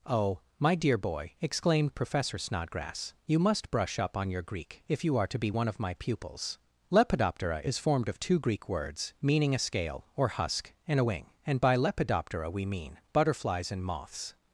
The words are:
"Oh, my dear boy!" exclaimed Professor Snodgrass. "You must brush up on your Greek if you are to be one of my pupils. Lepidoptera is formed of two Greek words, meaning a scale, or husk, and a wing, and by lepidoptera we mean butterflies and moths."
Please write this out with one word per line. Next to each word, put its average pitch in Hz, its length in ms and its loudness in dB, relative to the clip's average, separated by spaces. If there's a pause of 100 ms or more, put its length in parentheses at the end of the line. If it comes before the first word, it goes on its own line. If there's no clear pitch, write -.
"Oh, 101 320 0 (180)
my 151 160 2
dear 160 240 4
boy!" 80 440 -4
exclaimed 156 520 2
Professor - 460 -2
Snodgrass. - 720 -6 (140)
"You 156 100 4
must 202 320 2
brush 110 300 0
up 98 180 -2
on 98 140 -2
your 90 100 -2
Greek - 460 -10
if - 160 -2
you 156 120 2
are 104 120 2
to - 100 -4
be 107 140 0
one 113 180 0
of 110 140 -4
my 90 140 -2
pupils. - 640 -6 (300)
Lepidoptera 107 760 4
is 135 140 -2
formed 135 300 0
of 98 100 -6
two 180 200 2
Greek 117 300 -2
words, 80 520 -4
meaning 143 340 4
a 120 100 0
scale, 80 400 -4 (100)
or 131 140 2
husk, - 440 -4 (140)
and 147 140 2
a 123 40 4
wing, 107 300 -2 (160)
and 135 140 0
by 127 160 6
lepidoptera 95 760 0
we 98 160 -4
mean 90 320 -6 (140)
butterflies 113 580 0
and 92 140 -4
moths." - 500 -6 (180)